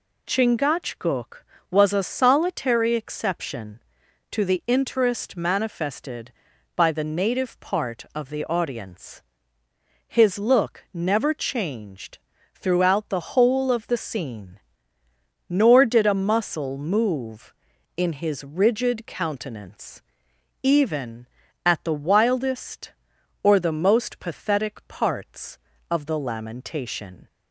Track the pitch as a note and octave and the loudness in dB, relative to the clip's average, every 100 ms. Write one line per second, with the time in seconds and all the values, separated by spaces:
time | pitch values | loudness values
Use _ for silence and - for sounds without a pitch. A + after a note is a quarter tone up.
0 | _ _ - - A#3+ A#3 C#4+ E4+ - - | _ _ -4 2 2 2 2 0 -4 -4
1 | F3 C3 A#2+ - _ - _ F#3+ G3+ G3+ | -2 -2 -6 -18 _ -20 _ 4 4 2
2 | F#3+ - B3+ C#4+ F4 - C4 A#3 A3+ A#3 | -4 2 4 4 0 -2 0 2 2 -2
3 | - - G#3 F3+ - B2 G#2+ A2 _ _ | -4 -6 -4 -4 -8 -8 -10 -14 _ _
4 | _ _ _ - F#3 F#3 - B3+ C4+ - | _ _ _ -4 0 0 2 0 0 0
5 | B3 A#3+ - F3 E3+ G3 A3 - D3 - | 0 -2 -8 -4 -2 -2 -4 -4 -6 -6
6 | - A#2+ A2+ _ _ _ _ - E3 D3+ | -10 -10 -12 _ _ _ _ 0 2 2
7 | D3+ D#3 G#3 A#3+ C4 - - F3 B2 A#2 | -2 0 0 0 -4 -8 -4 -2 -2 -6
8 | - D3+ C3 D3+ - E3+ D#3 A#2 F#2+ F#2+ | -10 -10 -6 -6 -2 -2 -2 -6 -10 -14
9 | - - _ _ _ _ _ _ _ _ | -20 -20 _ _ _ _ _ _ _ _
10 | _ - G#3+ G3+ G#3+ B3+ C3+ - _ E3+ | _ 4 4 4 2 2 2 -8 _ -4
11 | F3 G#3 C#4+ D4+ - B3 F3 A#2+ G#2 F#2+ | 0 0 0 -2 -4 -4 -4 -6 -12 -14
12 | - - _ _ _ _ F#3 F3+ F3+ G3+ | -18 -20 _ _ _ _ 0 2 4 2
13 | - F#3 - - B3 C4 C4+ A#3+ - A#3+ | 0 -6 0 4 4 4 0 -2 -2 -4
14 | - - C#3+ A2+ F#2 F#2+ _ _ _ _ | -2 -4 -4 -6 -12 -18 _ _ _ _
15 | _ _ _ _ _ F3 A3+ B3 C4 A#3 | _ _ _ _ _ 4 8 8 6 4
16 | G#3 G3 G3 A3+ - D#3+ C3+ C#3 D3 G#3 | 4 0 0 0 -2 -6 -6 -4 -2 0
17 | A3+ D3+ A2+ A2 - _ _ _ _ - | 0 -2 -6 -12 -20 _ _ _ _ -4
18 | F3+ C#3 D#3+ C#3+ C#3 D#3+ G#3 A3 B3 A3+ | -2 -2 -4 -4 -8 2 2 2 -2 -2
19 | - - E3+ C#3+ C3+ A2 F#2+ G2+ - - | -8 -6 -4 -4 -8 -8 -10 -16 -20 -20
20 | _ _ _ _ _ _ C4 C#4+ B3 D3+ | _ _ _ _ _ _ 2 4 2 -2
21 | A#2+ A2+ B2 _ _ _ F3 E3+ F3 D3+ | -6 -12 -18 _ _ _ 0 2 0 -2
22 | D3 G3+ A#3+ B3+ C4 B3+ - - - _ | 2 4 4 2 -2 -4 -10 -16 -20 _
23 | _ _ _ _ G3+ G3+ E3 D#3 F3+ A3+ | _ _ _ _ 4 4 2 0 2 2
24 | - - - - - G#3 G#3+ - _ - | 0 -10 -10 -8 -2 -2 -2 -8 _ -2
25 | G#3 A#2+ - - - - _ _ _ E3 | -2 -2 -8 -16 -18 -18 _ _ _ -4
26 | D3 D#3 C3+ A2+ A2 A#2+ - D3+ B2 - | -2 -4 -2 -6 -6 -10 -8 -8 -6 -8
27 | G2 F#2 - _ _ | -12 -14 -20 _ _